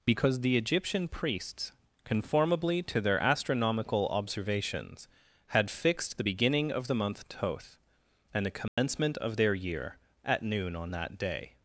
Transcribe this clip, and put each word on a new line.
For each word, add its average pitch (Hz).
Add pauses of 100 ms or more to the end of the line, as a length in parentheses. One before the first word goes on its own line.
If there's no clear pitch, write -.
because 127
the 127
Egyptian 170
priests, - (320)
conformably 165
to -
their 98
astronomical 113
observations, 104 (400)
had 104
fixed -
the 110
beginning 123
of 123
the 131
month 104
Toth, - (560)
and 101
the 95
commencement 143
of 110
their 107
year, 85 (260)
at 135
noon 98
on 85
that 87
day. 78 (120)